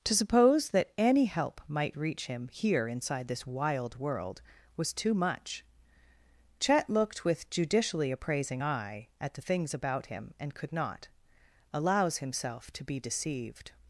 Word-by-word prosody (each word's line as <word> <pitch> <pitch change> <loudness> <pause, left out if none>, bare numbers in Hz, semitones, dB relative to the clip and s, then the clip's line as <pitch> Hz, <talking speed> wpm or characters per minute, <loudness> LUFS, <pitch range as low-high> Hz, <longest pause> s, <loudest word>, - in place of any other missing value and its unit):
To 220 - +4
suppose 240 +7 +7
that 190 -3 +2
any 255 +6 +6
help 170 -8 -3
might 150 -1 -2
reach 155 0 -4
him 125 0 -7
here 195 - +1
inside 125 +2 -4
this 125 0 -5
wild 130 -2 -2
world 130 -10 -5 0.3
was 165 -2 -1
too 220 +1 +1
much; 180 -3 -2 1.0
Chet 290 +2 +5
looked 215 0 +1
with 170 -2 -1
judicially 170 - +2
appraising 140 -1 -2
eye 115 -7 -4
at 140 -1 -6
the 140 - -11
things 170 -1 -1
about 135 -2 -3
him - - -11
and 145 0 -8
could 155 - -9
not 160 -1 -4 0.6
allows 175 +2 +2
himself 130 -3 -5
to - - -10
be 135 0 -5
deceived. 120 0 -5
150 Hz, 150 wpm, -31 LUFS, 130-185 Hz, 1.0 s, suppose